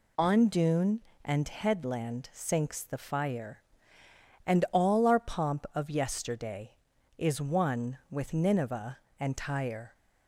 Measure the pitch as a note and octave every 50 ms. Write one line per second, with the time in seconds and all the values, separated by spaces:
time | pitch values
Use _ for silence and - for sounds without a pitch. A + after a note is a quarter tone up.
0 | _ _ _ - E3+ F3+ G3 A3+ A#3 G#3+ - F3 E3 E3 E3 E3+ F3+ G3+ G#3+ A3+
1 | - - - _ - C#3+ C#3+ D3 D3 - - - - G#3+ G#3+ F3+ C#3+ B2+ B2+ A#2+
2 | A2+ A#2 A#2 B2 - - - - - - F3 D#3+ D3+ C#3+ - - - - - C3
3 | - - D3 C#3+ D3 C#3+ B2 A#2 A2 G#2+ A2+ _ _ _ _ _ _ _ - -
4 | - - - - - _ - _ _ - F3+ F3+ E3+ - - F#3 F3+ F#3+ G#3 A3
5 | A#3 A#3 A#3 A3+ - - - - D#3+ D3 C#3+ D3 - - - D3+ D3 D3+ D3 D3
6 | C#3 - - - - - A#2+ A#2 A#2 A2 G2+ G2 A2 - _ _ _ _ _ _
7 | _ _ _ - E3 D#3+ C#3+ - D3 C#3 D#3 F#3 F#3 D3 B2+ A#2+ A#2+ A#2+ C3 -
8 | _ _ - C#3+ C3+ - - D#3+ E3 G3 G#3 F#3+ C#3+ A2+ B2+ A2+ G#2 A#2+ C3 -
9 | _ _ _ _ C#3 C3+ C3+ - - - C#3+ C#3 C3+ B2 A2 A2 A#2 A#2 _ _
10 | _ _ _ _ _